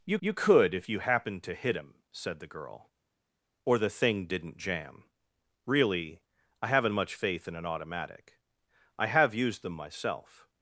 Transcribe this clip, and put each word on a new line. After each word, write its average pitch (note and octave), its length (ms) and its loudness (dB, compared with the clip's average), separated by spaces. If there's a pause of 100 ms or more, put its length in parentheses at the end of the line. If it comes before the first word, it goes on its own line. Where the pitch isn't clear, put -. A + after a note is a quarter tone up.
"You G3+ 140 -2
you G3 140 -2
could C#3 420 8
if F#2 160 -6
you G#2 120 -2
happened A2 420 -2
to F2 120 -8
hit B2 200 -2
him," C#2+ 220 -10 (160)
said E2+ 260 -8
the D#2+ 80 -14
girl, C#2 420 -14 (760)
"or B2 140 4
the G#2 100 2
thing G2+ 380 0
didn't E2+ 300 -6
jam. E2 480 -8 (600)
Really, F#2+ 560 0 (400)
I A2 60 -6
haven't A#2+ 240 4
much G2+ 240 -2
faith F#2 320 -4
in E2+ 80 -10
an E2 100 -8
automatic. D#2+ 720 -8 (580)
I A2 120 -2
have C#3 260 4
used A#2 300 -2
them F2+ 100 -8
myself." - 760 -10 (140)